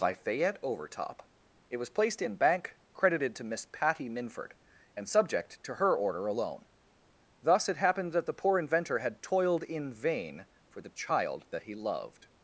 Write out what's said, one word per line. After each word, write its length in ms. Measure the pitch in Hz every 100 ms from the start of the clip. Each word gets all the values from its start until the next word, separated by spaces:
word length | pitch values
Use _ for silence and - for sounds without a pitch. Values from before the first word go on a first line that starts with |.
By 140 | 92
Fayette 420 | 95 - 120 180 202
Overtop 640 | 135 98 76 - - - - _ _ _ _
it 80 | 123
was 140 | 120
placed 320 | - 220 220
in 120 | 139
bank, 420 | 98 143 180 - - _
credited 440 | - 190 165 131
to 80 | -
Miss 240 | 113 113 -
Patty 380 | - 151 160 127
Minford, 460 | 120 120 - - - _ - _
and 120 | 104 101
subject 540 | 107 107 90 - -
to 140 | -
her 200 | 120 196
order 300 | - 101 85
alone. 400 | 104 110 95 67 - _ _ _ _ _ _ _
Thus 260 | 139 196 -
it 80 | 185
happened 340 | 185 185 175
that 120 | 165
the 80 | 160
poor 240 | 151 196 185
inventor 400 | 151 165 170 117
had 240 | 123 107
toiled 400 | - 190 180 170
in 320 | 160 160 139
vain 560 | 113 147 139 82 73 - _ _
for 100 | 104
the 80 | 92
child 600 | - - 151 82 69 -
that 140 | 82
he 100 | -
loved. 560 | 107 107 78 53 - - _